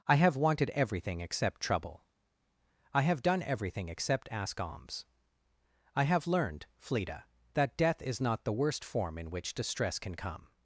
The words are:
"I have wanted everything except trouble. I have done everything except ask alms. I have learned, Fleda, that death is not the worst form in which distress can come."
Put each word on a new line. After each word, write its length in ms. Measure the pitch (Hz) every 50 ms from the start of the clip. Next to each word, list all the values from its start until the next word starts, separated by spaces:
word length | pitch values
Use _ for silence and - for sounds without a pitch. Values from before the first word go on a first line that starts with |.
| _
"I 80 | - 147
have 200 | 143 170 185 139
wanted 340 | 131 147 156 156 - 143 -
everything 500 | - 143 131 104 104 87 - 101 87 85
except 400 | 87 - - - - 98 - _
trouble. 440 | - - 98 85 - 82 78 - _ _ _ _ _ _ _ _ _ _ _ _ _ _ _ _ _ _ -
I 80 | 139
have 200 | 135 170 175 131
done 200 | - 175 185 190 -
everything 460 | - 135 104 104 90 - 104 92 82
except 420 | 85 - - - 135 127 - -
ask 280 | 113 107 98 - - -
alms. 460 | 92 80 - - - - - - - _ _ _ _ _ _ _ _ _ _ _ _ _ _ _ _ _ _
I 80 | 139 139
have 240 | 147 180 170 -
learned, 400 | 170 170 185 147 87 76 76 - _ _
Fleda, 480 | _ - - 135 113 92 85 82 - - _ _ _ _ _ _
that 240 | 151 143 131 _
death 240 | - 165 165 160 -
is 200 | - 131 120 -
not 240 | 131 120 110 - _
the 80 | 117 104
worst 320 | 113 143 151 - - -
form 320 | - - 120 95 85 80
in 120 | 82 82 82
which 240 | 87 90 - - -
distress 460 | - 117 - - - 120 92 - -
can 160 | - 101 85
come." 360 | - - 95 78 - - - _ _ _